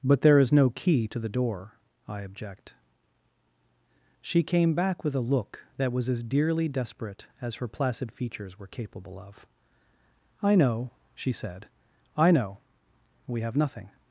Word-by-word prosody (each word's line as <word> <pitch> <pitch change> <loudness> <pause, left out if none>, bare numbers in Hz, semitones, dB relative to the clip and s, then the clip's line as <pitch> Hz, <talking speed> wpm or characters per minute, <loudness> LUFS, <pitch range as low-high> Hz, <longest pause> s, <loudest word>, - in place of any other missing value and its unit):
"But 140 0 +5
there 150 -2 +9
is 135 -3 +4
no 140 -3 +7
key 125 -3 +1
to 120 - -5
the 110 -1 -4
door," 110 -4 -3 0.3
I 105 -1 -7
object. 100 0 -12 1.5
She 170 - +2
came 170 0 +3
back 180 +2 -1
with 150 -3 -1
a - - +2
look 125 -2 -2
that 130 -2 0
was 125 0 -2
as 120 -2 -1
dearly 155 +7 +1
desperate 120 -7 -7
as 120 -4 -5
her 125 - -6
placid 125 -1 -3
features 105 -6 -8
were 100 -3 -14
capable 95 -4 -11
of. 100 +1 -18 1.0
"I 205 0 +4
know," 125 - +3 0.2
she 130 - -3
said, 100 -6 -7 0.5
"I 160 +3 +7
know. 110 - +2 0.7
We 120 -2 -3
have 115 0 -5
nothing. 125 -9 -1
125 Hz, 155 wpm, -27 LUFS, 105-145 Hz, 1.5 s, there